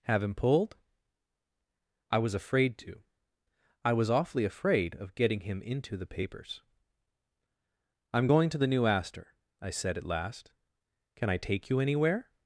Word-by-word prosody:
Have 105 -3 +1
him 100 -1 -3
pulled? 150 - +3 1.3
I - - +3
was 115 -1 0
afraid 130 +3 +1
to. - - -16 0.8
I 120 - +3
was 115 -1 +2
awfully 125 -1 +2
afraid 90 -3 +1
of 95 -1 -13
getting 110 -3 +1
him 100 0 -7
into 120 -1 -6
the 95 -1 -9
papers. - - -8 1.5
"'I'm 120 +1 +3
going 155 +5 +6
to 155 - -3
the 135 -2 +3
New 130 -3 +3
Astor,' 95 -5 -1 0.3
I - - -7
said - - -3
at - - -7
last. - - -6 0.6
'Can - - -2
I 90 - +1
take 100 +1 -4
you 130 0 +2
anywhere?' 155 - +1
120 Hz, 155 wpm, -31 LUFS, 100-135 Hz, 1.5 s, going